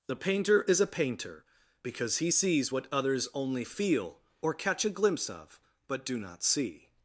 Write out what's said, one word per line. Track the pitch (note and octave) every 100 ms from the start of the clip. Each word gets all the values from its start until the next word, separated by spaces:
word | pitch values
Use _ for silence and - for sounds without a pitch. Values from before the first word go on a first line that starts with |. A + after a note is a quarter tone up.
| -
The |
painter | B2+ F#3 G3 G3+ G#3 -
is | F3+
a | G3
painter, | - C#3 A2+ F#2+ D#2 _ _ _ _
because | B2 - A#2 -
he | E3+
sees | - F#3+ D3+ B2+
what | C3 -
others | C#3+ C3+ C3 A#2+
only | C#3+ C3 B2+
feel | A2+ - G3+ C3+ F2 - _ _
or | D#3+
catch | - G3 F#3 G#3+
a |
glimpse | G3 G3+ E3 -
of, | F2 D#2 - _ _ _
but | C3 C3+
do | B2
not | G2 F2
see. | - D3 A#2 - _ _